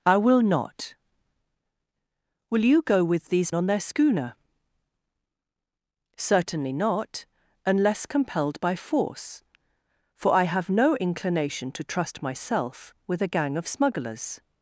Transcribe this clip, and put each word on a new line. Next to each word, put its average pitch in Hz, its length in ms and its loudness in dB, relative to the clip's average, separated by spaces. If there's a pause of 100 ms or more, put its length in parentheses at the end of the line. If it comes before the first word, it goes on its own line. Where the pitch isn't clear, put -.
"I 180 120 6
will 247 240 6
not." - 540 -2 (1500)
"Will 226 160 2
you 294 160 6
go 196 220 4
with 170 260 0
these 180 260 2
on 180 120 2
their 202 120 0
schooner?" 190 560 0 (1800)
"Certainly 160 560 -2
not, 196 520 -4 (380)
unless 196 420 2
compelled 165 540 -2
by 180 160 -2
force, - 680 -4 (720)
for - 180 2
I 180 100 4
have 180 240 -2
no 240 280 2
inclination 170 760 -4
to - 120 -10
trust - 380 -6
myself 135 720 -6 (120)
with 180 160 -4
a 190 60 -2
gang 147 280 -2
of 165 120 -6
smugglers." 131 760 -4 (200)